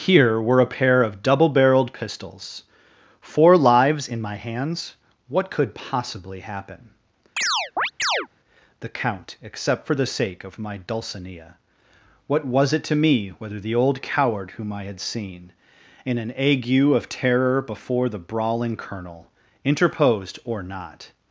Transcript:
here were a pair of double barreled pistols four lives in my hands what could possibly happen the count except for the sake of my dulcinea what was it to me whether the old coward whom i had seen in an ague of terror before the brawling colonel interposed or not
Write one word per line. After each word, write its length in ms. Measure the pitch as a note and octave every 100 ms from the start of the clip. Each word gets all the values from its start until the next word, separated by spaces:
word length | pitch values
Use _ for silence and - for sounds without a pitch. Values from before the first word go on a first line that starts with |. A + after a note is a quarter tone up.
here 360 | - F3+ A#2+ A2+
were 180 | A2+ B2+
a 60 |
pair 380 | B2+ - C3 B2+
of 180 | A2+ G2
double 260 | B2+ C3+ D#3+
barreled 460 | C#3 C3 C3 B2
pistols 680 | - G#2+ - F2+ G2 - - _ _ _ _ _ _
four 340 | - - E3
lives 520 | F3+ C3 A#2+ C#3 D3+ C3
in 120 | A#2
my 160 | G#2
hands 600 | G#2 G#2+ A#2 D3 E3+ - _ _ _ _
what 220 | F3 F#3
could 240 | - B2
possibly 640 | - - C3 A#2+ G2+ F2+ F#2+
happen 500 | - G2+ - F#2+ A#2 _ _ _ _ - - B5 D5+ - - _ - - D#4 _ _ _ _ _
the 80 | A#2+
count 480 | - B2+ G2 D#2+ -
except 460 | A2+ - - B2 -
for 80 |
the 120 | C#3 B2
sake 360 | - A2 F2+
of 160 | F#2+ -
my 200 | G#2+ G2
dulcinea 760 | F#2 A2+ A2+ G2+ F#2 F2 D#2+ - _ _ _ _ _ _ -
what 180 | D3
was 280 | C#3 B2 C#3
it 100 | D#3
to 120 | - D3+
me 340 | D#3 B2+ G2 F2
whether 220 | A2 G#2
the 160 | G#2 A#2
old 260 | C3 C3+
coward 520 | - - C3 G#2 F#2+ -
whom 160 | G#2+
i 140 | G2+ G2
had 140 | F#2+
seen 520 | - A#2+ G2 F2 F2 _ _ _ _ _ C3
in 120 | A#2+
an 140 | A2+ B2+
ague 560 | C#3 C#3 A#2 C3 C#3+
of 160 | B2+ -
terror 500 | - C3 B2 B2+ C3+
before 480 | C3+ G#2+ - B2 B2+
the 160 | G#2
brawling 540 | E2 A2 A2+ A#2 A#2+ G#2+
colonel 480 | - F#2+ F2+ E2+ - _ _ _ C3+
interposed 720 | C#3+ E3+ - C#3+ G#2+ F#2+ - B2
or 160 | A2
not 500 | F#2 F#2+ E2+ - - _ _